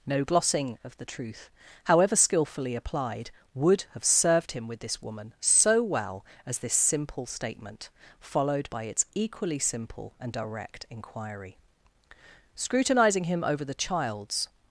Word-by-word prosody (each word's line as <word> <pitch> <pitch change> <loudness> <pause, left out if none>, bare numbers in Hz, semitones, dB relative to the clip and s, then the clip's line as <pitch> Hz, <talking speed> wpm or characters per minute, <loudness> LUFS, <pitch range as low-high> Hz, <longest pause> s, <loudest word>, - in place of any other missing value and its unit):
No 140 0 -1
glossing 140 -7 0
of 130 -1 -17
the 120 - -14
truth, 120 -3 -13 0.3
however 180 +6 +4
skillfully 145 - +3
applied, 120 -2 -7 0.2
would 170 +9 +2
have - - -12
served 165 -2 +5
him 120 -3 -10
with 115 -1 -11
this 115 -2 -6
woman 110 +1 -13
so 225 +2 +6
well 105 - -5 0.2
as 125 -1 -4
this 120 - -6
simple 150 -4 +2
statement, - - -10 0.3
followed 140 -1 -3
by 115 -1 -9
its 110 - 0
equally 205 -6 -5
simple 115 -4 -4
and 125 -1 -10
direct 110 -2 -10
inquiry. 105 -4 -13 1.0
Scrutinising 240 -7 +2
him 175 0 -3
over 145 -1 -2
the 140 -1 -9
child's 105 - -3
135 Hz, 140 wpm, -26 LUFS, 115-170 Hz, 1.0 s, so